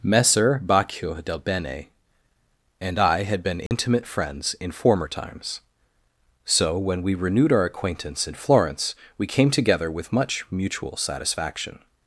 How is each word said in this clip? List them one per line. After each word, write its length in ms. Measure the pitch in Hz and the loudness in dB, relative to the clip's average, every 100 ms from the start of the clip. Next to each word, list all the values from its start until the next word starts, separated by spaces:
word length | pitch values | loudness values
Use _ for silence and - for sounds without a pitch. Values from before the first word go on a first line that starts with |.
Messer 560 | 98 110 - 107 113 139 | 4 4 4 4 2 2
Baccio 600 | 90 98 101 - 85 80 | 4 2 2 -6 -8 -6
del 180 | 80 82 | -6 -6
Bene 480 | 101 92 73 67 - _ _ _ _ _ _ _ _ _ | -2 -4 -4 -10 -14 _ _ _ _ _ _ _ _ _
and 180 | 95 90 | -4 2
I 260 | 92 85 | 4 2
had 200 | 101 98 | 0 -2
been 180 | 92 87 | -2 -4
intimate 460 | - 120 123 120 - | -4 -4 0 0 0
friends 480 | - 78 73 - - | -4 -4 -4 -8 -6
in 100 | 92 | -8
former 380 | - 123 98 78 | 2 4 4 0
times; 520 | - 78 - - - _ _ _ _ _ _ _ _ - | -8 -10 -12 -12 -12 _ _ _ _ _ _ _ _ -2
so 320 | - 87 90 | 2 2 0
when 240 | 95 90 | -2 -2
we 140 | 92 90 | -2 0
renewed 360 | 90 104 151 | 2 4 4
our 120 | 120 | 4
acquaintance 640 | 90 - 95 85 - 71 - | 2 -2 -4 -4 -8 -6 -8
in 60 | |
Florence, 600 | - - 131 82 71 - - - - | -6 4 4 4 -2 -8 -8 -20 -6
we 80 | 101 | -2
came 240 | - 139 | 4 4
together 400 | 143 107 87 82 | 4 4 2 0
with 220 | 80 - | -4 -2
much 320 | 113 135 - - | -2 -2 -6 -6
mutual 440 | 92 95 - - - | -4 -4 -4 -8 -6
satisfaction. 840 | - 69 - - 80 - - - _ _ | -6 -6 -6 -4 -6 -8 -12 -12 _ _